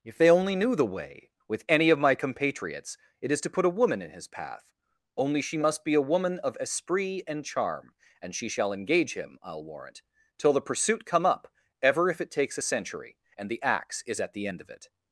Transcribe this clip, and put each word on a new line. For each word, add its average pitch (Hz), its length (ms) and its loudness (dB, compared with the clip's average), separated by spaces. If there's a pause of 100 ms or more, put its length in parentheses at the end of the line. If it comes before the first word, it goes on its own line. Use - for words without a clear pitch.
If 113 140 -16
they 165 140 8
only 185 240 4
knew 220 200 2
the 147 100 4
way 82 440 -10 (180)
with 110 220 -4
any 160 220 6
of 147 80 6
my 139 160 6
compatriots 127 840 -4 (240)
it 131 100 -2
is 147 100 2
to 160 100 -4
put 185 140 0
a 175 100 2
woman 185 260 2
in 85 80 -10
his - 180 -16
path, - 460 -14 (420)
only 143 280 0
she 156 160 -4
must 151 240 0
be 156 100 0
a 151 80 6
woman 180 380 0
of 127 200 -4
esprit 190 680 -4
and 151 180 -6
charm, 76 480 -4 (260)
and 90 140 -12
she 110 160 -6
shall 101 240 -2
engage 123 400 0
him, 67 300 -10
I'll 80 200 -10
warrant, 71 380 -16 (380)
till 147 140 4
the 135 80 2
pursuit 214 440 -2
come 175 200 2
up, - 240 0 (340)
ever 147 260 4
if 165 100 -4
it 165 120 -6
takes 143 260 -2
a 139 60 -6
century - 560 -6 (180)
and 104 140 -10
the 117 120 -6
axe - 440 -2
is 104 160 -4
at 92 100 -6
the 101 160 -6
end 92 160 -8
of - 80 -20
it." - 200 -20 (220)